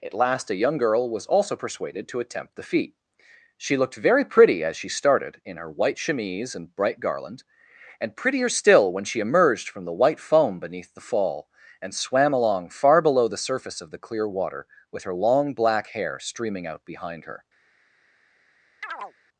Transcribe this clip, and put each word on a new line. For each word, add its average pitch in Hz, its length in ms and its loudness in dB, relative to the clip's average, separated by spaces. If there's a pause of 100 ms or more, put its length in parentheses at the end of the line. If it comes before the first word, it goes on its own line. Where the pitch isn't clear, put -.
At - 100 -10
last 123 360 0
a 104 60 0
young 127 220 0
girl 120 320 2
was 107 180 -6
also 196 280 2
persuaded 95 520 -8
to 127 120 -6
attempt - 360 -10
the - 80 -14
feat. - 320 -2 (600)
She - 200 -2
looked 127 200 0
very 214 280 2
pretty 143 380 8
as 80 140 -4
she - 120 -12
started, - 560 0
in 92 120 -14
her 82 140 -12
white 101 280 -2
chemise 113 560 -6
and 85 200 -12
bright 101 260 -2
garland, 78 420 -6 (560)
and 110 160 -6
prettier 254 340 -2
still 123 440 6
when 95 100 -4
she 107 160 -4
emerged 123 500 2
from 95 160 -14
the 85 80 -8
white 131 280 2
foam 123 400 2
beneath 87 340 -12
the 95 60 -20
fall, 87 480 -2 (340)
and 95 100 -10
swam 139 400 2
along 104 360 0
far 151 320 4
below 131 260 2
the 101 100 -4
surface - 440 -8
of 80 100 -16
the 82 80 -14
clear 107 300 -6
water, 80 380 -6 (260)
with - 100 -12
her 95 120 -6
long 131 380 2
black 110 360 0
hair 78 300 -6
streaming 101 480 -8
out 78 180 -12
behind 82 400 -12
her. 60 200 -16 (2000)